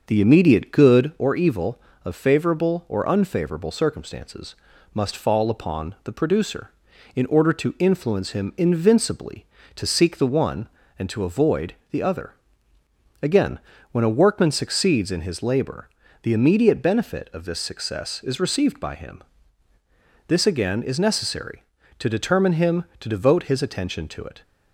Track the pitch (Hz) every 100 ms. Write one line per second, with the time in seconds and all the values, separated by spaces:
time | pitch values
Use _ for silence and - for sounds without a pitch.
0 | - 107 101 160 175 101 - - 139 123
1 | 139 - 127 135 175 101 87 120 _ _
2 | - - 135 147 170 160 165 170 - 104
3 | - 196 185 101 76 78 82 - 160 -
4 | - 60 - - - - _ _ _ 107
5 | 101 - 120 107 110 117 87 78 80 -
6 | - - 160 202 202 - - _ _ _
7 | - - 127 156 160 - 117 - 185 180
8 | 120 98 95 104 98 - 170 170 180 233
9 | - - - - _ _ - - - -
10 | 170 - 131 147 117 73 113 _ _ -
11 | 95 - 92 104 151 80 85 - _ -
12 | 170 175 - _ _ _ _ _ _ _
13 | _ _ 151 190 92 113 _ - _ 117
14 | 113 110 196 - 170 - - - 196 131
15 | 95 87 92 82 113 135 104 - - _
16 | _ _ 117 110 131 214 226 139 160 226
17 | - - - 82 82 82 - - - 78
18 | - - - 127 185 - 285 - 73 69
19 | 64 50 - _ _ _ _ _ _ _
20 | _ _ - 175 214 147 92 104 - 131
21 | 208 - - - - - _ _ _ _
22 | 117 110 - 190 190 165 170 170 - _
23 | 110 104 123 175 - 135 143 - 90 -
24 | 78 - - - _ _ _